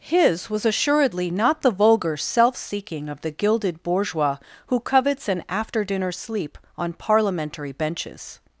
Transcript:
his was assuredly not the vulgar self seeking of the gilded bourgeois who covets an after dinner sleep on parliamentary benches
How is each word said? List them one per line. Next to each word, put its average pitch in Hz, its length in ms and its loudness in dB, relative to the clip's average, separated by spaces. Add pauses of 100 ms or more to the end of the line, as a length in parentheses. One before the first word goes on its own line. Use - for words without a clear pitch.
his 285 460 2
was 214 160 -4
assuredly 220 640 2
not 214 320 0
the - 80 4
vulgar 190 480 4
self 240 400 2
seeking 165 500 -8
of 147 140 -8
the 160 80 -4
gilded 202 540 -2
bourgeois 165 540 0 (280)
who 247 140 0
covets 269 500 0
an 185 180 -2
after 208 380 -2
dinner 190 260 -2
sleep 202 460 -6 (180)
on 170 180 -4
parliamentary 170 800 0
benches - 680 -8 (200)